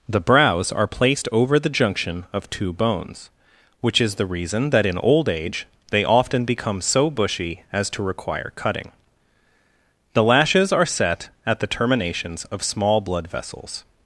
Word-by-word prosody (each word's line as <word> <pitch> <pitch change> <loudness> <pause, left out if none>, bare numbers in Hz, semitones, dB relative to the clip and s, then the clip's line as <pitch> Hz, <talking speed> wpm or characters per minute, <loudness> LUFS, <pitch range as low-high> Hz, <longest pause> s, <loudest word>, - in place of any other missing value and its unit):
The - - 0
brows - - +5
are - - 0
placed 130 +2 +1
over 125 +6 +3
the 160 +2 -2
junction 95 - -1
of 100 -1 -6
two 95 -4 -5
bones, 110 +1 -3 0.5
which 115 -1 +3
is 110 -4 0
the 100 - -1
reason 95 - -3
that 110 -5 +4
in 90 -3 -1
old 155 - +3
age 80 +1 -5 0.2
they 105 0 +3
often 125 +2 +3
become 115 -5 -3
so 135 - +3
bushy 95 - -3
as 100 +1 -1
to 115 -4 -5
require 95 -1 -6
cutting. - - -4 1.2
The 115 - +4
lashes 155 - +5
are 180 - +4
set 85 - -1 0.2
at - - 0
the - - -1
terminations 85 -9 -2
of 100 -3 -9
small 105 -1 +1
blood 90 -5 -5
vessels. - - -10
110 Hz, 160 wpm, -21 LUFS, 95-125 Hz, 1.2 s, brows